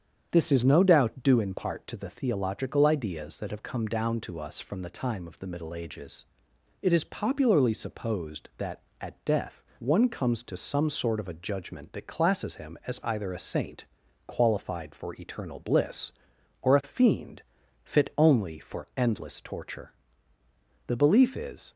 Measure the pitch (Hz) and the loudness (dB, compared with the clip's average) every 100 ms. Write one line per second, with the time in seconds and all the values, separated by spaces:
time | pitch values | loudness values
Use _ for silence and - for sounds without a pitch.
0 | _ _ _ 170 - 135 127 151 185 156 | _ _ _ 2 4 4 6 6 6 6
1 | 117 - 135 123 98 95 101 - - 107 | 4 0 4 4 2 -4 -6 -8 -10 -10
2 | 98 - 131 101 95 101 131 143 147 156 | -10 -6 -4 -2 -2 -4 -2 4 4 4
3 | 113 82 76 - - 104 - 123 110 110 | -2 -6 -8 -8 -6 -8 -6 -4 -2 0
4 | 113 113 - 82 76 - - 92 87 - | 0 -2 -4 -8 -8 -8 -8 -8 -8 -6
5 | 127 104 85 - 95 87 80 85 82 78 | -4 -4 -8 -10 -8 -8 -8 -8 -8 -10
6 | 69 - - _ _ _ _ _ 190 165 | -10 -12 -14 _ _ _ _ _ 2 2
7 | - - 214 277 262 175 123 110 92 - | 0 -4 -2 2 4 6 4 2 -4 -6
8 | 117 104 78 78 - - 95 - _ _ | -2 -2 -4 -10 -14 -8 -8 -8 _ _
9 | 90 - - 147 - - _ _ 120 175 | -14 -6 -2 0 -2 -14 _ _ 0 2
10 | 240 - 123 117 - 92 - 143 151 - | 2 2 0 0 -2 -4 0 0 0 0
11 | 120 110 95 82 - 98 - 82 - 101 | 0 -2 -4 -8 -6 -6 -6 -12 -10 -12
12 | - - 165 196 - - 78 82 - 123 | -12 0 0 2 -2 -6 -10 -10 -4 -4
13 | - 110 98 92 - 156 80 - - _ | -2 -4 -4 -4 -2 -2 -2 -10 -20 _
14 | _ _ - - 117 110 - 85 78 - | _ _ -12 2 2 2 -2 -8 -8 -10
15 | 90 87 87 - 90 71 - 143 123 - | -10 -8 -10 -8 -8 -8 0 0 2 -4
16 | - _ _ _ _ _ 127 139 - - | -6 _ _ _ _ _ 4 4 2 2
17 | 247 101 78 - _ _ _ _ - - | 4 4 -4 -16 _ _ _ _ 0 0
18 | 139 - 160 123 90 80 - 87 - - | 2 4 6 6 0 -10 -10 -10 -8 -2
19 | 123 101 78 - - 92 - - - _ | 0 0 -6 -8 -8 -10 -8 -12 -14 _
20 | _ _ _ _ _ _ _ _ - 120 | _ _ _ _ _ _ _ _ -6 2
21 | 147 220 262 - 71 65 - | 6 6 4 2 -8 -8 -8